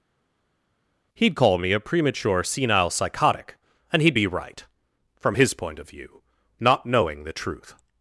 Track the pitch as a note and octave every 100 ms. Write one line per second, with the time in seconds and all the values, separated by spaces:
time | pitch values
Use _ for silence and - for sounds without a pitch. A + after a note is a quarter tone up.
0 | _ _ _ _ _ _ _ _ _ _
1 | _ - A3+ D#3 A#2+ F2+ F#2 G#2 - E3+
2 | C#3+ - A2+ F#2 F2+ - B2+ G2+ F2 -
3 | F2+ - D3 - - - _ _ _ E3
4 | D#3+ A#2 G2 E2+ C2+ - - _ _ _
5 | _ _ B2 G#2+ C3+ - E2+ D#2 - D2+
6 | C2 - _ _ _ _ A#2 C#3 A#2+ B2
7 | E2+ D2 D2+ - F#2+ D2 - - _ _